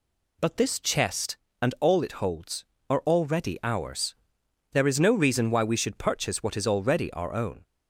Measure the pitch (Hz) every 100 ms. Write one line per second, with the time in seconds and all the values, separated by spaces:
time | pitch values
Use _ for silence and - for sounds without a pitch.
0 | _ _ _ _ 165 - 262 - - -
1 | 104 - - - _ _ 123 - 151 185
2 | - - 95 82 - - _ _ _ 135
3 | - 170 147 160 131 - 117 107 65 67
4 | - _ _ _ _ _ _ 143 139 135
5 | 185 240 143 123 113 117 110 117 113 -
6 | - - - - 107 107 110 101 101 160
7 | 107 - 85 110 110 62 _ _